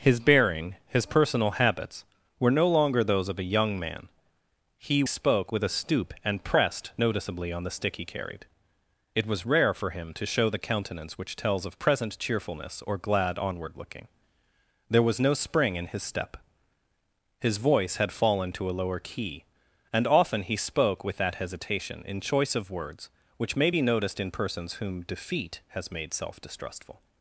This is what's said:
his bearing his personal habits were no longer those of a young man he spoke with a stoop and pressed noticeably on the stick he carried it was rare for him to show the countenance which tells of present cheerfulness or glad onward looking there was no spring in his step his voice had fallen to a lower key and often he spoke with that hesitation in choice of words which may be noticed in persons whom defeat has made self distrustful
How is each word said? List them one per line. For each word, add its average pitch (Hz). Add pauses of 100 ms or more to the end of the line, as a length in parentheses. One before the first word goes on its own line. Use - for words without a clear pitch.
his 123
bearing 98 (100)
his 120
personal 120
habits - (340)
were 123
no 151
longer 147
those 98
of 87
a 92
young 107
man 82 (720)
he 143
spoke 117
with 104
a -
stoop - (100)
and 104
pressed -
noticeably 95
on 87
the 90
stick -
he -
carried - (680)
it 110
was 104
rare 139
for 95
him 82
to 104
show 113
the 101
countenance 98
which -
tells 98
of 85
present 127
cheerfulness 87
or 101
glad 95
onward 87
looking - (840)
there 117
was 113
no 135
spring 135
in 87
his 101
step - (1040)
his 110
voice 110
had 104
fallen 95
to 95
a 92
lower 92
key 82 (440)
and 117
often 139
he 107
spoke 107
with 101
that 92
hesitation 90
in 98
choice 139
of 101
words 76 (300)
which 131
may 156
be 175
noticed 117
in 95
persons 87
whom 92
defeat 90
has -
made 80
self -
distrustful - (200)